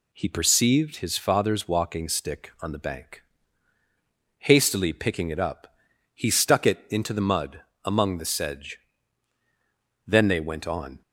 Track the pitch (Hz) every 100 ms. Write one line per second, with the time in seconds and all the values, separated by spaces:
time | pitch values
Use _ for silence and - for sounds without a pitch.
0 | _ - - - 80 - 120 135 156 -
1 | 87 - - 98 107 104 - 85 85 82
2 | 82 - - 71 - _ 82 71 71 65
3 | - - _ _ _ _ _ _ _ _
4 | _ _ _ _ - 143 - 101 90 78
5 | 117 101 85 78 85 - - _ _ _
6 | _ _ 113 - - 143 120 92 - 107
7 | 107 107 98 90 73 78 _ _ - 104
8 | 101 87 80 - 80 69 - - _ _
9 | _ _ _ _ _ _ _ _ _ _
10 | - 110 104 87 78 80 82 85 67 67
11 | _